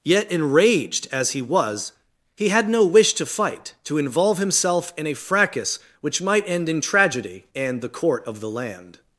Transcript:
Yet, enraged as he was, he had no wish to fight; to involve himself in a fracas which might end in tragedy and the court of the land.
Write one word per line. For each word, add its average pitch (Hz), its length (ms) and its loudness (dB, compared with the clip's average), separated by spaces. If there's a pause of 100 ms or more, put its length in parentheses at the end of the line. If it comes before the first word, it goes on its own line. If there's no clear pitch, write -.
Yet, 196 280 2
enraged 160 800 2
as 131 200 -2
he 135 100 -6
was, 117 500 -2 (440)
he 208 140 0
had 214 180 2
no 226 180 4
wish 208 280 6
to 160 120 -4
fight; - 580 -6
to 151 160 -2
involve 165 400 0
himself 175 580 0
in 156 80 -8
a 151 80 -4
fracas 180 640 -2 (240)
which 151 200 -4
might 202 280 0
end 175 200 -2
in 160 120 -2
tragedy 123 720 0
and 131 280 -4
the 120 80 -8
court 143 360 -2
of 110 140 -10
the 110 100 -6
land. 98 500 -10 (180)